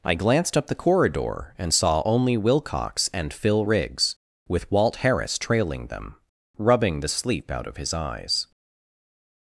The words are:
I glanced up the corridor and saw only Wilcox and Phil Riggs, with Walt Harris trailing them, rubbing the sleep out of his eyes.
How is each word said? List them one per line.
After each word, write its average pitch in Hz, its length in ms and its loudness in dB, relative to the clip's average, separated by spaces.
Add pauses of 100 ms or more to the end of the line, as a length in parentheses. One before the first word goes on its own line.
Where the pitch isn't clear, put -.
I 87 120 0
glanced 120 420 2
up 147 100 0
the 165 80 -4
corridor 78 800 0
and 85 160 -2
saw 78 300 2
only 123 340 2
Wilcox 107 760 -2
and 78 200 -4
Phil 107 320 2
Riggs, 92 540 0 (320)
with 87 220 -2
Walt 104 260 4
Harris 113 420 0
trailing 80 480 -2
them, 52 300 -12 (400)
rubbing 107 440 4
the 73 80 -2
sleep - 420 -4
out 62 160 -6
of 57 100 -12
his - 160 -6
eyes. 62 540 -4 (1040)